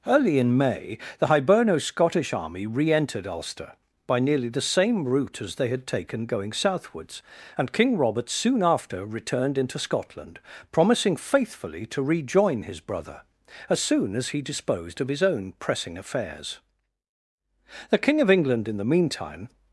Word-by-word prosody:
Early 260 - +4
in 120 0 +3
May, 130 -8 -1 0.2
the - - +3
Hiberno 170 - +5
Scottish 170 -5 +1
army 90 +6 -6
re 145 +8 +1
entered 155 -3 0
Ulster, - - -9 0.3
by 125 -1 +2
nearly 130 -2 +1
the 135 +4 -4
same 185 - +2
route 130 +1 -1
as - - -8
they 125 - 0
had 130 +1 -5
taken 115 -2 -5
going 110 -3 -5
southwards, 175 - -3 0.4
and 130 - -2
King 225 +3 +4
Robert 120 - 0
soon 235 -3 +1
after 150 - +1
returned 125 +5 -3
into 130 -1 -2
Scotland, - - -6 0.3
promising 205 +1 +4
faithfully 250 - -2
to 140 - -4
rejoin 165 +6 +2
his - - -11
brother, - - -9 0.5
as - - +2
soon 300 -2 +1
as 125 0 -2
he 145 - -3
disposed 95 - -5
of 135 - -2
his 140 +1 -3
own 150 - +1
pressing - - -4
affairs. - - -7 1.3
The - - +5
King 290 +3 +3
of 265 - +5
England 130 - +3
in 110 - -4
the 100 +6 -2
meantime 170 -4 -1
140 Hz, 160 wpm, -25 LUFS, 120-185 Hz, 1.3 s, Hiberno